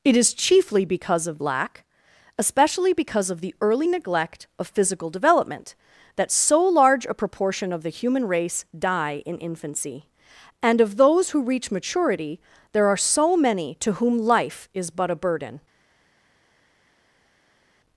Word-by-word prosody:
It 265 Hz, -4 st, +5 dB
is 240 Hz, -1 st, +5 dB
chiefly 335 Hz, -, +3 dB
because 175 Hz, -2 st, -2 dB
of 160 Hz, -3 st, -9 dB
lack, -, -, -4 dB, 0.5 s
especially 310 Hz, +7 st, +3 dB
because 215 Hz, -, -2 dB
of 170 Hz, -3 st, -7 dB
the 185 Hz, -2 st, -9 dB
early 230 Hz, +11 st, +1 dB
neglect 180 Hz, -, -3 dB
of -, -, -6 dB
physical 190 Hz, -4 st, -1 dB
development, 295 Hz, -, +1 dB, 0.4 s
that -, -, -1 dB
so 300 Hz, +1 st, +5 dB
large 275 Hz, -8 st, +5 dB
a -, -, -5 dB
proportion 195 Hz, -2 st, -4 dB
of 170 Hz, -2 st, -7 dB
the 165 Hz, -, -5 dB
human 245 Hz, +9 st, -2 dB
race 175 Hz, -3 st, -2 dB
die 155 Hz, -5 st, -3 dB
in 170 Hz, +2 st, -9 dB
infancy, 155 Hz, -4 st, -8 dB, 0.6 s
and 230 Hz, -1 st, +3 dB
of 210 Hz, -3 st, +3 dB
those 315 Hz, +8 st, +5 dB
who 295 Hz, -3 st, -1 dB
reach 255 Hz, 0 st, -3 dB
maturity 185 Hz, -, -3 dB, 0.3 s
there 210 Hz, -1 st, +3 dB
are 200 Hz, -, +3 dB
so 305 Hz, -, +3 dB
many 215 Hz, -, 0 dB
to 220 Hz, -3 st, -1 dB
whom 235 Hz, +2 st, 0 dB
life 230 Hz, -2 st, 0 dB
is 185 Hz, -3 st, -6 dB
but 180 Hz, +1 st, -3 dB
a 175 Hz, -, -2 dB
burden. 155 Hz, -6 st, -5 dB
200 Hz, 145 wpm, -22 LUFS, 170-265 Hz, 0.6 s, It